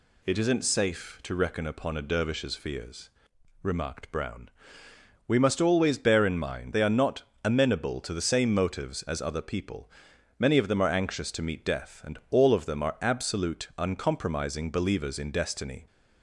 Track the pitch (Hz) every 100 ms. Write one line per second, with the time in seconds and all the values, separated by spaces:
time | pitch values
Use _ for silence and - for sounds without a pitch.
0 | _ _ - 92 113 123 - - 98 85
1 | - - - 90 85 - 78 - 85 78
2 | 73 85 80 78 69 - 80 65 60 -
3 | - _ _ _ - _ 98 87 69 65
4 | - 80 65 58 57 _ - - - -
5 | - _ - 120 135 - 170 170 160 123
6 | 113 110 101 87 69 64 87 110 104 110
7 | 135 - _ _ 110 123 135 92 67 64
8 | - 82 - 127 120 101 90 - 65 67
9 | - 80 - 78 - 101 - - - -
10 | - _ _ _ 127 147 98 101 90 92
11 | 92 - 76 - 82 76 - 71 - -
12 | - 76 _ 131 135 104 73 73 76 -
13 | 113 127 - 107 87 78 - - 87 92
14 | - 156 90 76 71 76 80 87 90 98
15 | 71 69 73 85 80 - 69 64 - _
16 | _ _